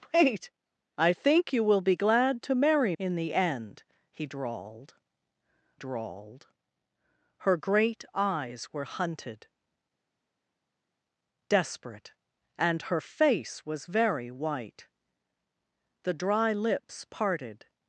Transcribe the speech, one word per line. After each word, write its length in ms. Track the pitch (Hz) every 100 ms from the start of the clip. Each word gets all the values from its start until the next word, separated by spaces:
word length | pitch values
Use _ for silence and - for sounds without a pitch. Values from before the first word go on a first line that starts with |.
| -
"Wait. 340 | 330 277 220 - _ _ _ _ -
I 160 | 165
think 400 | 180 285 320 -
you 100 | 247
will 180 | 214 202
be 140 | 185
glad 460 | 180 208 233 262 240
to 120 | -
marry 400 | 254 285 302 240 165
in 180 | 190
the 200 | 175 165
end," 480 | - 180 131 110 - _ _ _
he 140 | -
drawled 720 | 147 139 127 110 98 113 143 _ _ _ _ _ _ _ _
drawled. 720 | _ 131 123 110 92 104 131 - _ _ _ _ _ _ _ _ _
Her 180 | 196 170
great 480 | 196 208 226 220 -
eyes 580 | 196 202 165 123 123 -
were 140 | 151
hunted, 600 | 139 - 170 160 127 107 - _ _ _ _ _ _ _ _ _ _ _ _ _ _ _ _ _ _ _ _
desperate, 640 | 196 - - 123 107 - _ _ _ _ -
and 240 | 170 165
her 180 | - 170
face 640 | - - 311 196 113 -
was 220 | - 151 -
very 440 | 196 226 147 120
white. 560 | 127 156 143 110 - - _ _ _ _ _ _ _ _ _ _ _
The 100 | 180
dry 400 | 160 185 214 226
lips 540 | 208 226 202 _ - -
parted. 580 | - 208 170 120 107 - _